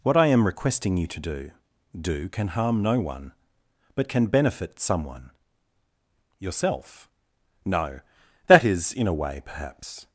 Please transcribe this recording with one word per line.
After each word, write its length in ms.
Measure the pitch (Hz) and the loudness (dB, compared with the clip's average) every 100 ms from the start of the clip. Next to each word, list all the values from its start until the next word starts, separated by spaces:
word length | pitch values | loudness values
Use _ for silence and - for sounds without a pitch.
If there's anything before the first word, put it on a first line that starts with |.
What 140 | 131 165 | 4 4
I 80 | 156 | 6
am 200 | 127 104 | 6 4
requesting 500 | - 139 - 101 90 | 2 -4 -2 -2 0
you 80 | |
to 140 | 80 - | -2 -6
do 320 | 80 71 71 _ _ _ _ | -8 -8 -10 _ _ _ _
do 340 | 90 85 73 92 | -8 -4 -4 -4
can 200 | - 98 | -6 -4
harm 320 | 117 117 113 | -2 0 0
no 180 | 104 123 | 2 0
one, 340 | 82 67 67 _ _ _ _ _ _ - | -2 -8 -14 _ _ _ _ _ _ -6
but 120 | 131 | -2
can 200 | 127 110 | 0 2
benefit 520 | 135 143 - 87 - | 4 2 -2 -12 -10
someone." 500 | - 87 71 64 64 _ _ _ _ _ _ _ _ _ _ _ | -2 -2 -2 -12 -20 _ _ _ _ _ _ _ _ _ _ _
"Yourself?" 720 | 95 - 185 143 - - _ _ _ _ _ _ 95 | -10 -4 -4 -4 -10 -20 _ _ _ _ _ _ -4
"No! 360 | 87 76 67 _ _ _ _ - | -2 -4 -10 _ _ _ _ 6
That 160 | 180 | 8
is, 300 | 117 90 80 | 8 0 -4
in 140 | - 107 | -2 0
a 60 | |
way, 260 | 78 71 69 - | 0 -4 -6 -14
perhaps. 580 | - 71 - - - - | -14 -14 -14 -18 -18 -20